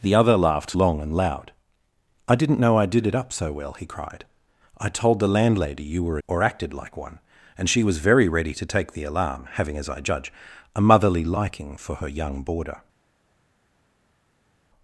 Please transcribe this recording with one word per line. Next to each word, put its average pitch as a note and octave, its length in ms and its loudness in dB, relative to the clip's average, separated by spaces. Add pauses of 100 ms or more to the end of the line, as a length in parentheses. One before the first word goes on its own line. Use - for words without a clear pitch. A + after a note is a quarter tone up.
The G2 140 2
other A2+ 220 6
laughed D#2+ 400 0
long F2 260 2
and D2+ 120 -6
loud. E2 380 -4 (800)
"I B2 80 6
didn't D3 240 0
know A2+ 180 4
I G#2 60 4
did A2 200 0
it G#2 120 0
up - 160 -6
so D#2+ 180 -6
well," C#2+ 220 -10
he - 120 -14
cried. - 400 -14 (520)
"I G#2+ 100 -6
told A2+ 320 2
the G2+ 80 2
landlady G2 560 2
you E2 220 -2
were D#2+ 220 -2
or F2 160 0
acted E2+ 320 -2
like - 220 -14
one, C#2+ 240 -14 (360)
and F#2 140 -2
she A#2+ 120 2
was G2 160 2
very G#2 300 6
ready D#2+ 240 0
to - 140 -8
take G2 260 -2
the D#2+ 120 -10
alarm, D2 480 -4
having, D2+ 260 -4
as D2 100 -8
I C#2+ 120 -8
judge, C#2+ 300 -6 (460)
a G#2 60 2
motherly G2+ 420 6
liking E2 540 -4
for - 180 -10
her D2+ 120 -8
young C#2+ 340 -6
boarder. E2 400 -8 (2000)